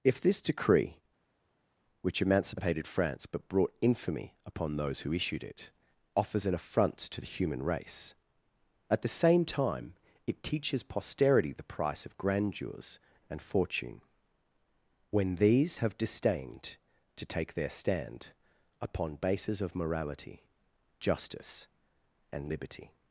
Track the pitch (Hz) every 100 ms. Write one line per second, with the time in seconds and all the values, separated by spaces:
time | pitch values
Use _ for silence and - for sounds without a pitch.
0 | 131 - 180 202 - - - 85 53 -
1 | _ _ _ _ _ _ _ _ _ _
2 | 92 - 95 98 92 - 95 80 - -
3 | 82 67 - 82 - 95 90 _ 120 120
4 | - 71 50 _ - - 78 73 73 67
5 | 71 85 - 76 - - - _ _ _
6 | _ - 107 107 95 87 - - 95 -
7 | - - - - 87 64 73 82 - -
8 | - - _ _ _ _ _ _ _ 110
9 | 123 - 170 175 170 - 127 67 60 -
10 | _ _ - - - 151 - 127 - 98
11 | - - 135 131 76 - - - 76 73
12 | - - 95 98 104 - 58 50 - -
13 | _ _ _ 78 - 98 87 - 60 53
14 | _ _ _ _ _ _ _ _ _ _
15 | _ 104 95 90 104 123 165 - 113 -
16 | 110 - 117 85 64 55 - - _ _
17 | _ - - 85 80 - 71 - - 90
18 | 58 58 - _ _ _ _ _ - -
19 | 82 73 92 98 - 101 92 92 80 80
20 | 76 71 - 50 _ _ _ _ _ _
21 | - 82 - - - - - _ _ _
22 | _ _ _ 71 71 76 73 - - _
23 | _